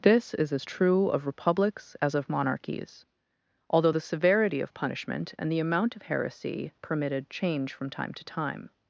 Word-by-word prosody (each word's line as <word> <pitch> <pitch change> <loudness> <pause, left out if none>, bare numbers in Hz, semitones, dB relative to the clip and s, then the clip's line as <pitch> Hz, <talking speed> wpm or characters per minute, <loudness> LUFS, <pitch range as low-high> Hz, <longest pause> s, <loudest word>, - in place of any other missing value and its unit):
This 225 +3 +6
is 155 -1 0
as 140 -1 -2
true 185 +1 +4
of 140 - 0
republics 175 +8 0
as 145 0 +2
of 145 -2 0
monarchies, - - -3 0.6
although 165 0 +6
the 160 -1 0
severity 180 0 +4
of - - -5
punishment 85 - -4
and 155 - -2
the 165 0 +1
amount 170 +9 +1
of 215 - -16
heresy - - -4
permitted 140 -3 -2
change 145 -8 -2
from 135 - -7
time - - -6
to - - -12
time. - - -5
160 Hz, 170 wpm, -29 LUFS, 145-190 Hz, 0.6 s, This